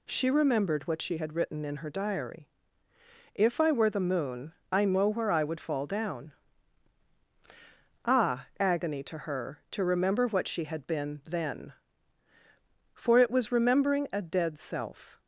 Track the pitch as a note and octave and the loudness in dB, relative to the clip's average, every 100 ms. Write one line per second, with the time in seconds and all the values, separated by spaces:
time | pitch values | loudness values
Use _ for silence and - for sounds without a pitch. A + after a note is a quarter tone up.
0 | - - B3+ C#4+ C#4+ A#3 F#3+ D3+ D#3 D#3+ | -6 -2 2 4 4 2 2 0 -2 -4
1 | - E3 D3+ D#3 - D3+ D3 D3 D3+ F#3+ | -2 -4 -2 -2 -2 -2 -4 -6 -6 -4
2 | G#3 F#3+ B2 - D3 _ _ _ _ _ | -2 -2 -4 -10 -18 _ _ _ _ _
3 | - - - - A3 - D#4+ B3+ A3 G3+ | -20 -20 -16 2 2 4 2 4 2 2
4 | F3+ F#3 C#3 B2 D3+ _ _ G3 G#3 F#3+ | 0 0 0 -4 -10 _ _ 2 4 4
5 | G#3 G#3+ A3 E3 D3+ D#3+ - C#3 D3 G3+ | 2 0 0 0 0 -4 -4 -4 -2 -4
6 | A3 B2+ D3+ _ _ _ _ _ _ _ | -4 -6 -12 _ _ _ _ _ _ _
7 | _ _ _ _ - - - _ _ _ | _ _ _ _ -20 -20 -20 _ _ _
8 | - B3+ F3 B2+ - _ G3 F3 E3 C#3+ | 0 2 2 -2 -8 _ 0 2 -2 -4
9 | C#3 D#3 - C3+ A#2+ D3 _ - F3+ F3+ | -8 -10 -6 -6 -6 -12 _ -2 0 2
10 | F3+ G#3 B3 G3 - - D#3 D#3+ - D#3 | 2 2 0 0 -2 -6 -6 -8 -4 -2
11 | D3 D3 D3+ E3+ D#3 G#2+ C#2+ - _ _ | -2 -8 -6 -4 -4 -6 -12 -18 _ _
12 | _ _ _ _ _ _ _ _ _ - | _ _ _ _ _ _ _ _ _ -6
13 | - A#3+ B3 B3+ A3+ A#3+ A#3+ C4+ C#4 C#4+ | 4 6 6 2 2 2 4 4 2 0
14 | C#4+ G#3 E3+ F#3 E3 D#3 - D3+ A2+ - | -2 -6 -2 0 0 -4 -8 -6 -6 -8
15 | - - | -20 -20